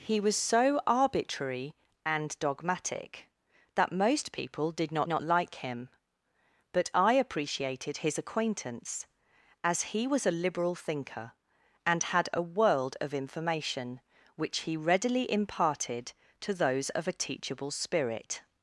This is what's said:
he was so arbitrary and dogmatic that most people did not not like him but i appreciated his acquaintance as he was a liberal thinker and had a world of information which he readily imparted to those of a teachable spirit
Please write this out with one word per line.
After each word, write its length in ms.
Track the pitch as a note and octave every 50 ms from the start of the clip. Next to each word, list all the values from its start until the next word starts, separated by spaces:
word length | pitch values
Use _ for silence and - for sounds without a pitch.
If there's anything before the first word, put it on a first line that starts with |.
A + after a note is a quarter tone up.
| -
he 160 | - A3 G#3+
was 160 | G3 G#3+ G3+
so 460 | - - - A#3 A3+ B3 C#4 C#4+ C#4+ -
arbitrary 880 | - A#3+ B3+ C#4 C4 - F3+ - - - - C#3+ C3 B2+ B2+ C3 D3 - _ _ _ _ _ _
and 340 | D#3+ D#3 D3+ D3+ D3+ - _
dogmatic 880 | - C#3+ C#3 - D#3+ F3 F#3 - - - - - - - - - - _ _ _ _ _ _ _ _ _ _
that 160 | - F3+ -
most 400 | E3 F#3 G3 A3+ C#4+ D4 - -
people 400 | - - C3 C3+ - - D3 E3
did 200 | E3 - E3 D3+
not 160 | D#3+ D#3 F3+
not 160 | F3+ D#3+ B2+
like 360 | C#3 D#3+ E3+ F3 F3 - -
him 320 | - - C3 B2 A#2+ B2 - _ _ _ _ _ _ _ _ _ _ _ _ _ _ _ _
but 160 | - F3+ F3 - -
i 200 | F3+ F#3 G#3+ B3
appreciated 840 | C4+ B3+ - - D#3+ D3 C#3+ - - C#3+ C3 C3 C3 - D3 C#3+
his 200 | - - D#3 -
acquaintance 920 | - D3 - - A3+ A3+ A3+ G3+ - - B2+ A#2+ - - - - - - _ _ _ _ _ _ _ _ _ _ _ -
as 260 | F3 F3 - - -
he 160 | - G#3+ A#3+
was 180 | C4+ C#4+ C4 -
a 60 | G3
liberal 460 | E3+ E3+ F3 F#3 F3 F3 F3 F3 F3
thinker 560 | - - - D#3 D3 C3 - - A2+ A2 A2 - _ _ _ _ _ _ _ _ _ _
and 200 | - E3+ E3 -
had 240 | - - F3 E3+ -
a 80 | - E3
world 560 | F3 E3+ E3+ G3 A3 G#3 D#3 C3+ C3 C3+ - -
of 120 | - C#3+
information 880 | D3 C#3 C3+ C3+ - E3 D#3+ E3+ E3 D#3 - - - C3+ B2 B2 B2 B2+ _ _ _ _ _ _ _
which 240 | - D#3 D#3+ - -
he 160 | - E3 D#3+
readily 520 | D#3+ D#3 D#3+ F3 G3 G#3 B3 B3 B3+ B3+ -
imparted 840 | - G#3 G#3 G3+ - - F3+ D#3 D3 - - - A#2+ A#2+ B2+ - - _ _ _ _ _
to 120 | - - G3+
those 360 | F3 E3+ C3+ C3 C3+ C#3 -
of 180 | - - D#3+ F#3
a 40 |
teachable 600 | - - - - - - - - C3+ - C#3 C#3+
spirit 720 | - - - - - E3 C#3 A#2 A2+ - - _ - - - _ _ _